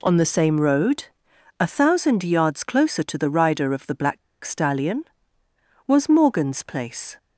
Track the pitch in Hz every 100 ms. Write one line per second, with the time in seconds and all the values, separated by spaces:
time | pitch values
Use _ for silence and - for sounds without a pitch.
0 | 185 175 160 - 160 151 147 139 202 285
1 | - _ _ _ _ _ 170 - 294 349
2 | 311 220 175 170 160 147 - 262 302 -
3 | 151 - 151 156 160 151 139 135 - 135
4 | 143 - _ _ - - 151 139 147 247
5 | 330 _ _ _ _ _ _ _ - 277
6 | 277 311 294 170 139 - - 135 117 -
7 | - - _